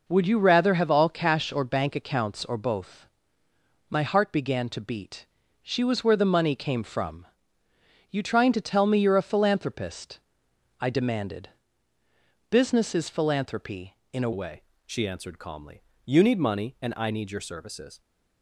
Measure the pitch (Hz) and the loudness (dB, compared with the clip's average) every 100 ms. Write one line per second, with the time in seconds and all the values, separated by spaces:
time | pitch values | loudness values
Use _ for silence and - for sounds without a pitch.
0 | _ 180 180 226 190 170 185 175 160 147 | _ 0 2 4 6 6 6 2 4 4
1 | 165 - 170 156 - 143 127 135 139 143 | 4 2 0 0 0 -4 -2 0 -2 -4
2 | - 135 107 - - 120 120 104 92 - | -4 -2 -2 -6 -8 -4 -2 -2 -6 -20
3 | _ _ _ _ _ _ _ _ _ 151 | _ _ _ _ _ _ _ _ _ -4
4 | 147 196 208 156 131 127 120 - 104 113 | 2 2 2 -2 0 -2 -2 -6 -6 -8
5 | 90 - - _ _ _ - - 247 247 | -8 -18 -20 _ _ _ -8 -2 -2 0
6 | 226 214 196 175 160 135 - 123 107 - | 2 4 4 4 2 -2 -2 -4 -4 -6
7 | 87 80 92 _ _ _ _ _ _ _ | -6 -8 -20 _ _ _ _ _ _ _
8 | _ 202 - 233 254 226 - 202 202 208 | _ -8 0 4 4 2 0 2 4 4
9 | 202 190 - 208 208 202 143 - 87 - | 4 2 2 0 2 0 -4 -8 -10 -10
10 | - - _ _ _ _ _ _ 123 120 | -18 -20 _ _ _ _ _ _ -4 -2
11 | 123 113 101 87 90 _ _ _ _ _ | -2 -4 -6 -10 -16 _ _ _ _ _
12 | _ _ _ _ _ 226 262 233 214 180 | _ _ _ _ _ 2 4 0 0 -2
13 | - - 151 143 131 107 - 95 95 _ | -4 -2 0 0 -2 -8 -8 -12 -12 _
14 | _ 131 120 95 85 82 _ _ - - | _ -6 -4 -4 -8 -12 _ _ -10 -4
15 | 104 92 92 78 87 76 73 - _ _ | -4 -6 -12 -14 -14 -14 -16 -20 _ _
16 | - 143 214 226 127 101 110 _ 123 - | 2 4 4 4 0 0 -6 _ -8 -4
17 | 110 107 101 101 - 82 78 - - - | -4 -4 -6 -8 -10 -12 -14 -16 -16 -20
18 | _ _ _ _ | _ _ _ _